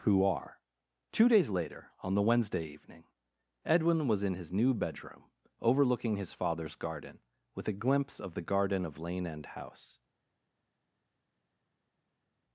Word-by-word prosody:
Who 95 -3 +5
are. 95 -1 -1 0.5
Two 230 +2 +6
days 200 - +5
later, 85 -5 -4
on 95 +1 -1
the 100 - +3
Wednesday 105 -6 +2
evening, 75 -2 -15 0.6
Edwin 165 -2 +3
was 105 -4 +1
in 100 -2 +1
his 90 -3 -9
new 115 +8 +3
bedroom, 115 - -6 0.3
overlooking 125 -2 +3
his 100 -3 -5
father's 80 -3 -3
garden, - - -7 0.3
with - - -8
a - - +2
glimpse 135 +7 0
of 90 - -7
the - - -4
garden 100 +1 +1
of 80 -4 -7
Lane 90 +2 -4
End 75 -2 -8
House. - - -12
100 Hz, 140 wpm, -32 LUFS, 90-125 Hz, 0.6 s, Two